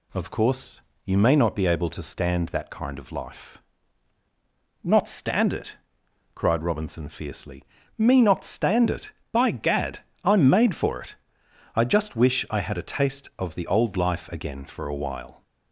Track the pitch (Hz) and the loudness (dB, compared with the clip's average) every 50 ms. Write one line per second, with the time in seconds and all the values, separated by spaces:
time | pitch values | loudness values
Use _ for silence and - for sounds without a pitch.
0 | _ _ - 95 87 - - - 110 123 131 131 - - - - _ _ _ _ | _ _ -6 -6 -6 -6 -2 2 2 2 2 0 -6 -10 -12 -16 _ _ _ _
1 | _ - 95 98 104 120 147 151 123 104 - - 92 87 85 78 87 82 - - | _ 0 2 4 4 4 6 4 4 2 2 0 0 2 2 0 0 -4 -4 -4
2 | 80 - - - 90 87 90 87 85 78 - 78 76 - - - 80 71 71 67 | -4 -4 -2 0 0 0 2 0 0 0 -2 -6 -6 -6 -10 -8 -6 -6 -6 -8
3 | 67 - 80 71 65 60 - - - - - - _ _ _ _ _ _ _ _ | -10 -8 -8 -8 -8 -8 -14 -18 -20 -20 -20 -20 _ _ _ _ _ _ _ _
4 | _ _ _ _ _ _ _ _ _ _ _ _ _ _ _ _ - 170 202 214 | _ _ _ _ _ _ _ _ _ _ _ _ _ _ _ _ 0 2 2 2
5 | - - - - - - - 185 226 185 101 - - - - _ _ _ _ _ | 4 4 0 0 0 0 0 0 0 0 0 -2 -6 -10 -14 _ _ _ _ _
6 | _ _ _ _ _ _ _ - - 90 82 80 80 85 80 76 80 76 - 82 | _ _ _ _ _ _ _ 0 2 2 2 2 0 -2 -2 -2 -4 -6 -6 -8
7 | 76 73 - - 78 71 69 - - 71 69 67 - _ _ _ _ _ _ - | -10 -10 -10 -8 -10 -8 -8 -8 -10 -10 -16 -18 -20 _ _ _ _ _ _ 0
8 | 214 233 262 262 233 208 190 - - - - - - 151 202 247 240 - 67 - | 2 4 6 6 6 4 2 2 0 -2 0 0 0 2 2 2 2 2 0 -4
9 | - - _ _ _ _ - 233 254 240 147 110 - 160 202 196 92 69 - - | -8 -14 _ _ _ _ 0 0 0 0 -2 -2 -2 -2 0 0 -2 -4 -6 -10
10 | _ _ _ _ - 180 214 202 147 131 170 214 240 226 160 - - 78 62 64 | _ _ _ _ 2 2 4 6 6 6 6 6 4 2 2 0 -2 -2 -2 -4
11 | - - - _ _ _ _ _ _ _ _ _ _ _ _ 113 120 123 - 208 | -10 -14 -18 _ _ _ _ _ _ _ _ _ _ _ _ 0 0 2 2 2
12 | 208 - - 113 120 127 123 - - - - 104 92 - 104 87 82 - - - | 0 0 2 4 4 4 4 0 -4 -2 -2 -2 -2 -2 -6 -6 -6 -8 -2 -2
13 | 139 139 - - - - _ - 95 85 - 92 82 - 95 110 120 107 95 92 | -2 -2 -2 -6 -10 -14 _ -6 -6 -4 -4 -6 -2 0 2 2 2 0 0 0
14 | 87 90 85 80 - - 85 80 - 76 67 67 69 - - - 78 71 73 71 | 0 0 0 -2 -6 -10 -10 -8 -6 -8 -8 -8 -12 -12 -10 -8 -6 -6 -4 -4
15 | 71 67 67 64 60 62 - _ _ _ _ _ _ _ | -4 -6 -6 -6 -10 -12 -18 _ _ _ _ _ _ _